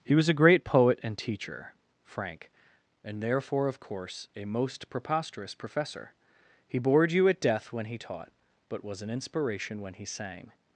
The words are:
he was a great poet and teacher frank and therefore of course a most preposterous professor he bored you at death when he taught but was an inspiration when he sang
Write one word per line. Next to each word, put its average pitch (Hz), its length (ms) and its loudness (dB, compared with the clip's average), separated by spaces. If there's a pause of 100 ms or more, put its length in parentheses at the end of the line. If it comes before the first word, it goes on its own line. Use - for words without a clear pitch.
he 143 120 4
was 156 140 6
a 165 40 4
great 165 300 8
poet 123 400 6
and 110 140 -4
teacher - 560 -8 (300)
frank - 480 -10 (520)
and 104 180 -8
therefore 135 460 0
of 131 120 -4
course - 560 -12
a 101 100 -10
most 117 440 -4
preposterous 131 680 -6
professor - 580 -8 (540)
he 131 120 -4
bored 147 320 4
you 185 160 4
at 190 120 2
death 110 320 0
when 113 140 -6
he 113 120 -10
taught - 320 -12 (400)
but 113 140 -8
was 101 180 -10
an 104 80 -8
inspiration 117 720 -4
when 95 120 -10
he 101 120 -14
sang 92 460 -12 (240)